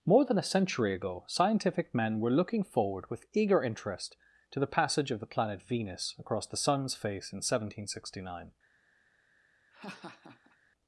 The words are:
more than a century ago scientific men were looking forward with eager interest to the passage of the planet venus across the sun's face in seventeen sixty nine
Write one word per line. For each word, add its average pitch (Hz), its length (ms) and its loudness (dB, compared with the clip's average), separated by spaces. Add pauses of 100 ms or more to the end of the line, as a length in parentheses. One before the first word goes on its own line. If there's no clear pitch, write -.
more 240 220 8
than 220 140 2
a 151 40 -2
century 127 520 2
ago 90 320 -6
scientific 196 640 0
men 110 260 0
were 117 120 2
looking 202 320 2
forward 98 480 -2
with - 220 -10
eager 202 280 4
interest 110 560 -6 (320)
to - 100 -4
the 139 60 4
passage 147 460 2
of 110 80 -2
the 110 80 -8
planet 107 340 -2
venus 107 560 -4
across 113 300 -4
the 104 100 -8
sun's 139 380 0
face 101 360 -6
in 98 120 -8
seventeen 107 440 -2
sixty - 320 -10
nine 87 340 -12 (2250)